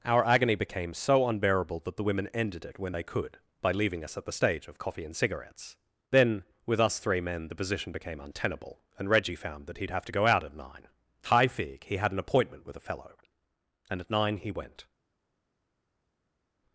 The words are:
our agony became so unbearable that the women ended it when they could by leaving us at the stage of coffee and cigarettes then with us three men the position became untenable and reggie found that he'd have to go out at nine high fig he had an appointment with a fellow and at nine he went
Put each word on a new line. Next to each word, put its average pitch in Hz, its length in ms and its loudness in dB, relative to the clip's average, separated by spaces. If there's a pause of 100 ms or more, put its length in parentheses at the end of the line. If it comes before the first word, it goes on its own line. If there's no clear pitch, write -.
our 120 220 4
agony 120 300 6
became 87 380 -4
so 135 340 4
unbearable 98 540 2
that 92 140 -8
the 107 80 -4
women 98 300 0
ended 104 320 -4
it - 140 -12
when 92 140 -4
they 87 120 -4
could - 360 -6 (220)
by 90 120 2
leaving 92 320 -2
us - 120 -10
at 98 80 -10
the - 80 -8
stage 87 360 0
of 76 100 -20
coffee 90 260 -8
and 80 100 -10
cigarettes - 600 -6 (340)
then 117 340 6 (220)
with 113 120 2
us 110 200 4
three 92 220 0
men 85 280 -6
the 82 80 -10
position 92 380 -4
became 82 280 -8
untenable 71 600 -8 (180)
and 98 100 -4
reggie 104 260 4
found 73 320 -12
that 80 120 -12
he'd 90 120 -6
have 90 140 -4
to - 80 -10
go 101 140 4
out 107 160 6
at 73 120 -14
nine 69 320 -16 (380)
high 120 220 6
fig 71 380 -6
he 101 120 -4
had 98 140 0
an 95 80 -2
appointment 87 460 0
with 73 120 -14
a - 40 -14
fellow - 320 -10 (760)
and 92 120 -4
at - 100 -10
nine 107 280 2
he 104 140 -8
went - 340 -10 (1900)